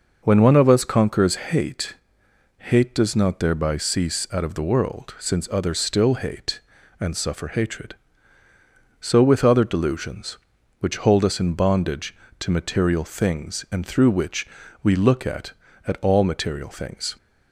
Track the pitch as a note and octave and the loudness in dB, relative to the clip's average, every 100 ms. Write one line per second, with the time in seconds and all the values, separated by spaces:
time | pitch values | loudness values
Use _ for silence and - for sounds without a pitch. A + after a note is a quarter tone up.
0 | _ _ - G#2 A2+ C#3+ C3 B2+ - A#2 | _ _ 2 6 8 6 6 4 4 0
1 | G#2+ - F#2 - - D#3+ D#2 - - - | 2 2 0 0 -4 -4 -4 -8 -14 -14
2 | _ _ _ _ _ _ - A#2+ B2 - | _ _ _ _ _ _ 0 2 2 0
3 | G#2+ A2 G2 F2+ E2+ D#2+ D#2 D2+ - G2 | 0 2 0 0 -2 0 -2 -2 -4 -2
4 | F2 - - F#2 D#2+ D#2 D#2+ B2+ F2 - | -2 -4 -6 -6 -6 -6 -2 0 -2 -6
5 | - - - F2+ - G2+ F2+ D#2+ - G#2 | -16 -14 -4 -4 -2 -4 -2 -4 -4 0
6 | A#2 B2+ - - - - _ _ _ _ | 0 0 -6 -8 -12 -12 _ _ _ _
7 | F2 D#2+ D#2 D2 D2+ - A2+ - - - | -8 -6 -8 -8 -6 -4 -4 -8 -16 -20
8 | _ _ _ _ _ _ _ _ _ _ | _ _ _ _ _ _ _ _ _ _
9 | - A#2+ C3+ C3+ B2 B2 A2+ F2 D#2+ - | 2 4 6 4 4 4 2 0 -2 -4
10 | - C2 - - _ _ _ _ - - | -10 -12 -16 -18 _ _ _ _ -6 0
11 | A2 G2+ G2 - F2+ E2 F#2+ F#2+ E2+ D2 | 4 4 2 0 -2 0 0 2 -2 -6
12 | - _ - _ - F2 - - F2+ E2+ | -10 _ -20 _ -4 -2 -2 0 2 0
13 | D#2 - G2+ D#2 D2+ - - F#2+ E2 - | -4 -2 -2 -2 -8 -12 -8 -8 -4 2
14 | C3 F#2 D#2 - - - - _ G#2+ F#2 | 4 2 -4 -8 -12 -18 -20 _ 0 2
15 | G#2+ B2+ - - - _ _ _ - - | 2 0 -4 -8 -14 _ _ _ -8 -4
16 | F#2+ G2 F#2+ D#2+ - C#2+ C#2 - C#2+ - | 2 2 2 -2 -6 -8 -12 -12 -14 -10
17 | - - _ _ _ | -12 -12 _ _ _